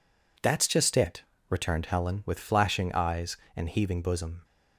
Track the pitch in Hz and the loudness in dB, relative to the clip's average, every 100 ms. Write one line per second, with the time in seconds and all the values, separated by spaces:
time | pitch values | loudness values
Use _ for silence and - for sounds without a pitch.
0 | _ _ _ _ - 147 - 151 - 131 | _ _ _ _ 0 0 2 2 4 4
1 | - - _ _ _ 92 - 80 80 90 | 2 -2 _ _ _ -2 0 0 0 0
2 | 87 101 - 87 - 104 101 - 90 - | 0 -4 -4 -6 2 2 4 0 0 0
3 | 85 85 85 - _ - 80 - 98 87 | 0 -2 -6 -10 _ -6 -4 -2 0 0
4 | 87 87 82 85 _ _ _ | 0 -2 -4 -10 _ _ _